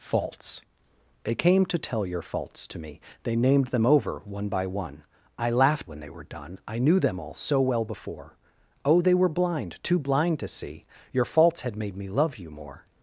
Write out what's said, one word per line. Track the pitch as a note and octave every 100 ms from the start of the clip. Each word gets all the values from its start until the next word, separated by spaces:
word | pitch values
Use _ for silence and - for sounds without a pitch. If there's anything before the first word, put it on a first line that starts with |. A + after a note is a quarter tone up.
Faults | - A2+ F2 - - - _ _ _ _ _ _
They | -
came | A#2 F3 F#3+ F#3+
to | C3
tell | - A2+
your | F#2 F2
faults | - E2+ - - -
to | F2
me, | D#2 D2 - -
They | A#2+
named | A#2 B2+ C#3 B2+
them | A#2+
over | A#2 D3 G2 D2
one | G2+ G2+ G2+
by | G2 F#2+
one; | G2 E2+ D2 - _ _ -
I | A#2+
laughed | A#2+ C3+ D3+
when | - D2+
they | D2+
were | D#2+
done, | D#2 D#2+ D2 F#2+ -
I | A2+
knew | C3 F#3
them | C3+ F#2
all | D2+
so | - - C#3
well | C3 A#2+
before, | G#2+ G#2 - D#2+ - _ _ _ _ _
Oh, | C#3+ F3
they | F3
were | F3+ F3+
blind, | D#3 F3+ D#3+ F#2 -
too | - F3
blind | C#3 C3+ E3+ D#3+
to | G2+
see | - D2 D#2 _ - -
Your | B2
faults | B2 - E3 -
had | B2+ G#2
made | G#2 F#2+
me | G2
love | G#2+ D#3+ A#2+
you | E2
more. | D2 D2 C2+ _ _